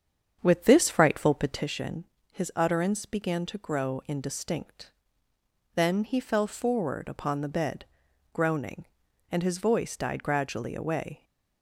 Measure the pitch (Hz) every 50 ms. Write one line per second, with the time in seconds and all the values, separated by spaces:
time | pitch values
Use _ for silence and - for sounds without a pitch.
0 | _ _ _ _ _ _ _ _ - 180 170 170 - - 262 339 - - - -
1 | 160 147 - - - 151 143 - - 135 - - 151 147 - - 131 - - 165
2 | 170 _ _ _ _ _ _ - 180 - _ - 165 165 175 165 170 190 214 -
3 | - _ - 208 - 185 170 175 175 - - 208 - - 156 139 135 131 131 131
4 | - - 147 139 131 139 - - - - 175 143 - - _ - - - _ _
5 | _ _ _ _ _ _ _ _ _ _ _ _ _ _ _ 170 170 170 185 202
6 | 214 - - 254 - - 226 208 208 208 - - - 240 247 233 180 135 123 -
7 | - 156 139 - - 147 143 143 147 143 147 165 160 131 - - - _ _ _
8 | _ _ _ _ _ _ _ - 165 160 160 151 120 101 - - - _ _ _
9 | _ _ _ _ _ _ - 175 170 185 175 180 - 220 233 180 - - - -
10 | 131 127 - 131 - - 147 143 139 - - 117 120 127 - - - 160 160 143
11 | - - 151 - _ _ _ _ _ _ _ _